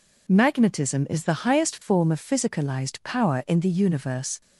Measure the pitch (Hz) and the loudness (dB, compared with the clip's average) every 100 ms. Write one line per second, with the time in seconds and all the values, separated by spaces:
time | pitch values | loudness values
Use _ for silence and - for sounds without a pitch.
0 | _ _ - 190 262 285 214 - 139 139 | _ _ 2 4 4 4 2 2 -2 -2
1 | 139 156 170 156 240 285 320 - - 185 | -2 -2 -2 -2 2 2 0 -6 0 2
2 | 165 156 - 269 233 - 143 131 135 - | 2 0 -2 -2 -2 -2 -4 -4 -6 -8
3 | - 254 208 131 - 170 185 175 202 147 | -8 -2 0 0 0 0 2 2 2 0
4 | 135 127 135 - _ | -2 -6 -6 -10 _